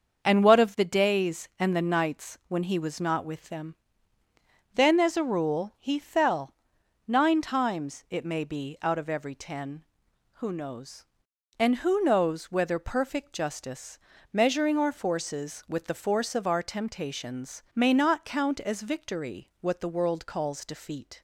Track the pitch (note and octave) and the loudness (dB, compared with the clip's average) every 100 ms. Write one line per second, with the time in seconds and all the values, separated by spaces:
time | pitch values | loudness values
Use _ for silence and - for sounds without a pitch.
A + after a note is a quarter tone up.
0 | _ _ G3 G3+ G3+ A3+ A3 - F#3 G3 | _ _ 2 6 10 8 8 2 0 2
1 | G3+ G3+ F3+ D#3+ - _ F#3 F3 E3+ E3+ | 2 2 -2 -4 -14 _ 0 2 2 2
2 | D#3+ C#3+ - - _ F3 F3+ F#3 D#3 D3+ | 0 -4 -16 -20 _ -4 -2 -2 -2 -4
3 | F3 D#3+ D#3 D#3 - D#3+ D#3+ D#3+ _ _ | -2 -2 -4 -12 -10 -10 -10 -16 _ _
4 | _ _ _ _ _ _ _ - C#4 E4+ | _ _ _ _ _ _ _ 4 6 6
5 | E4+ E4 C#4+ F#3 D#3 D3+ G3+ _ - C#4+ | 4 2 0 2 2 0 -4 _ -4 -4
6 | - E4 D4 D#3+ C3+ _ _ _ _ _ | 0 2 2 2 -6 _ _ _ _ _
7 | - B3 D#4 D#4+ D4+ C4 B3 F3 C#3+ - | 0 2 4 2 0 0 0 -2 -6 -10
8 | _ F3 E3 D#3+ D3+ D3 C#3 D3+ E3 E3 | _ -6 -4 -4 -4 -6 -8 -4 -2 -2
9 | D#3 D3+ C#3+ C#3 - C#3+ C#3 D3+ _ _ | -4 -6 -6 -14 -10 -8 -8 -10 _ _
10 | _ _ _ _ A3+ E3+ C#3+ A#2+ C3+ - | _ _ _ _ -6 -6 -8 -10 -14 -20
11 | _ _ _ _ _ - A#3 B3 F4 G4 | _ _ _ _ _ 0 0 2 0 2
12 | F4 G3+ E3+ D#3+ - F3+ F3 E3+ - B3+ | 4 4 2 -2 -4 -2 0 -2 -2 -4
13 | C4 C#4+ - - D3+ - C3 C3 - - | -2 -6 -8 -6 -6 -6 -12 -12 -14 -20
14 | _ - _ G3+ A#3+ B3+ D4+ D4+ D4 C#4 | _ -20 _ 2 2 2 0 2 0 -2
15 | F#3 E3 - D3 D3 - - E3 - E3 | -2 -2 -4 -8 -8 -12 -6 -6 -4 -6
16 | G#3 G#3 A#3 A#3+ F#3+ E3+ - G#3+ A3 - | 0 0 0 -2 0 -2 -2 -6 -6 -6
17 | C#3+ - B2 B2+ C3 - _ - B3 C4 | -8 -8 -10 -10 -12 -16 _ 0 4 4
18 | D4+ D#4 - C#4+ C#4+ C#4 - G#3+ G#3+ D#4 | 4 0 -2 -2 -2 -2 -4 -6 -6 -8
19 | - F3 C3+ F#2 - _ F3+ F3 F3 E3+ | -4 -6 -6 -10 -16 _ -4 -2 -4 0
20 | F3 E3 - F3+ D3+ C#3+ - D3+ - D3 | 0 -2 -6 -4 -4 -4 -12 -14 -10 -12
21 | - - | -12 -20